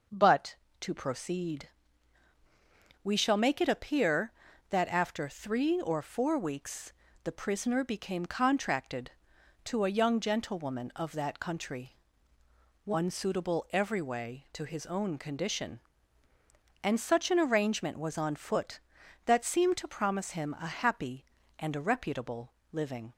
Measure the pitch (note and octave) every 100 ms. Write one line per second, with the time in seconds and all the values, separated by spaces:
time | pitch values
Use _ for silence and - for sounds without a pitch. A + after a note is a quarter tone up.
0 | _ G3+ G3 C#3+ - - _ _ - -
1 | C#3+ B2 - F3+ F3 C#3+ - _ _ _
2 | _ _ _ _ _ _ _ _ _ -
3 | G3 G#3 - G#3 A#3+ D4 E4 A3+ - D4
4 | F#3 D3+ A3 _ - - _ F#3+ F3 F3
5 | E3+ - C#3+ - G#3 A#3 D4 F4+ - D#3
6 | - - C4+ D#4 E3 C#3 - - - -
7 | _ _ - - - G3+ B3 B3 C4+ G#3
8 | - F3+ F3 - B3+ C#4 - C3+ - C3
9 | B2+ _ _ _ - _ - A#3 G3 G3+
10 | A3+ A#3 G#3+ G#3+ - F#3 C#3+ B2+ B2 -
11 | D#3+ D3+ C#3 - - E3+ - C3 B2+ _
12 | _ _ _ _ _ _ _ _ - D#3+
13 | F3+ - G3 F#3 F3 E3 - F#3 G3+ G#3+
14 | C#3 A#2+ A#2 B2+ _ - D3 D#3+ - F3+
15 | G#3 D3 D#3 C#3 F3 - G2 A2 _ _
16 | _ _ _ _ _ _ _ _ G3 A3+
17 | - E4 - F4+ D4+ A3 G#3 G#3 D#3+ -
18 | D#3 E3 D#3 D3 - F#3 - - _ _
19 | - - - A#3 - F4 F4+ F4+ - -
20 | G3+ G3 F#3 F3 D3 - E3 - B3 -
21 | C3 C3 _ _ _ - D#3 D3 D#3+ B3
22 | - C3+ A#2+ A#2 A#2 _ _ D#3+ D3 B2
23 | A2+